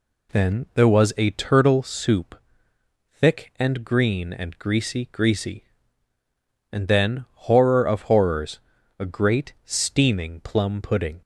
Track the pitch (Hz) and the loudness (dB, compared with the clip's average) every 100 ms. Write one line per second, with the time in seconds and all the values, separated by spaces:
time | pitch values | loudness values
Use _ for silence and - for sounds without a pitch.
0 | _ _ _ 104 92 107 147 - 120 104 | _ _ _ -2 0 -2 -4 2 4 6
1 | 104 - 107 - - 135 135 131 - - | 2 0 -4 -4 2 4 4 2 -2 -6
2 | - 101 - - _ _ _ _ _ _ | 0 -2 -2 -20 _ _ _ _ _ _
3 | _ _ 147 - - _ 131 127 113 123 | _ _ 0 0 -18 _ -4 -4 -2 0
4 | 123 95 87 - 87 - 104 110 - 127 | 0 -2 -8 -10 -12 -8 -4 -2 -2 -8
5 | 123 - 113 104 - 101 _ _ _ _ | -10 -2 0 0 -6 -12 _ _ _ _
6 | _ _ _ _ _ _ _ 107 95 101 | _ _ _ _ _ _ _ -8 0 2
7 | 101 127 123 _ - 120 127 127 117 107 | 2 -4 -12 _ 2 4 6 2 0 -4
8 | - 110 92 78 76 - _ _ _ _ | 2 2 2 -2 -8 -14 _ _ _ _
9 | 95 - 104 123 - _ _ - - - | -12 -2 0 0 -4 _ _ -6 -4 0
10 | 135 95 80 82 - 110 98 101 - 104 | 0 0 -6 -12 -4 -2 -2 -4 -4 -4
11 | 85 87 | -4 -8